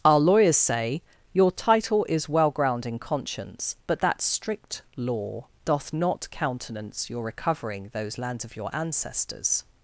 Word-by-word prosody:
Our 155 -1 +9
lawyers 180 +1 +7
say, 115 +7 +2 0.3
your 190 0 +6
title 220 +1 +3
is 155 -3 0
well 155 0 +4
ground 130 -4 0
in 115 -1 -5
conscience, - - -5
but - - -1
that - - +1
strict - - -2
law 120 -1 -4 0.2
doth 145 -2 -1
not 175 +3 -1
countenance 120 -8 -5
your 120 0 -5
recovering 110 - -4
those 110 0 -6
lands 125 -2 -5
of 115 - -15
your - - -7
ancestors.... 160 0 0
135 Hz, 145 wpm, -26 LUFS, 115-160 Hz, 0.3 s, Our